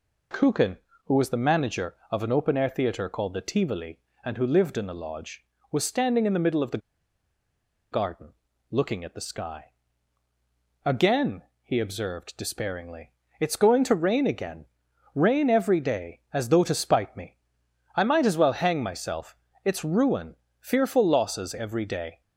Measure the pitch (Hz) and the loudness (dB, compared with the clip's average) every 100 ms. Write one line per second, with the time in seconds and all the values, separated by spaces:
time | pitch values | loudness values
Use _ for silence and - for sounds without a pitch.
0 | _ _ _ - 277 - 107 92 _ _ | _ _ _ 0 2 4 0 0 _ _
1 | - 135 127 120 131 165 127 - 90 _ | 0 2 2 0 0 0 0 -4 -6 _
2 | _ 110 113 135 143 135 135 135 127 107 | _ -4 0 0 0 0 -2 0 -2 -2
3 | 95 - 101 95 - 208 180 95 82 80 | -6 -4 -6 -6 -4 -2 0 -4 -8 -16
4 | _ _ 123 113 127 160 175 123 98 87 | _ _ -10 -4 2 2 2 -4 -6 -8
5 | 80 78 - - _ _ _ 147 - - | -8 -10 -12 -18 _ _ _ -4 -2 0
6 | 254 233 214 190 165 160 127 113 _ _ | 2 2 2 2 2 0 -2 -6 _ _
7 | _ _ _ _ _ _ _ _ _ 117 | _ _ _ _ _ _ _ _ _ -4
8 | 95 87 78 _ _ _ _ 117 139 98 | -4 -6 -20 _ _ _ _ -4 -2 -4
9 | 85 - - - 85 76 76 _ _ _ | -8 -12 -12 -10 -10 -12 -16 _ _ _
10 | _ _ _ _ _ _ _ _ 143 127 | _ _ _ _ _ _ _ _ -4 2
11 | 185 254 254 92 _ _ _ 123 104 98 | 4 4 0 -4 _ _ _ -2 -2 -4
12 | 101 87 - - - - 107 90 85 82 | -6 -6 -12 -10 -10 -6 -6 -6 -10 -16
13 | 82 _ _ _ 156 - 208 247 262 190 | -18 _ _ _ -4 4 6 6 4 2
14 | 175 247 254 113 90 80 78 _ _ _ | 2 2 0 -2 -8 -10 -20 _ _ _
15 | _ 139 180 285 277 226 208 175 135 104 | _ 2 2 4 4 4 4 0 2 -4
16 | 85 - _ 139 117 165 175 151 - 131 | -6 -16 _ -6 4 4 4 -2 2 2
17 | 98 - 87 _ _ _ _ _ _ - | 2 -12 -16 _ _ _ _ _ _ -2
18 | 214 320 247 165 151 123 180 165 107 87 | 2 4 2 4 2 4 0 0 -4 -6
19 | - 80 - _ _ _ 190 180 156 185 | -6 -8 -8 _ _ _ -4 -2 -2 0
20 | 269 123 82 - _ _ - 254 269 262 | 2 0 -4 -18 _ _ -2 0 2 2
21 | 196 143 113 - 92 - 110 113 104 95 | 4 4 2 -4 -8 -8 -6 -4 -4 -6
22 | 82 - _ | -8 -12 _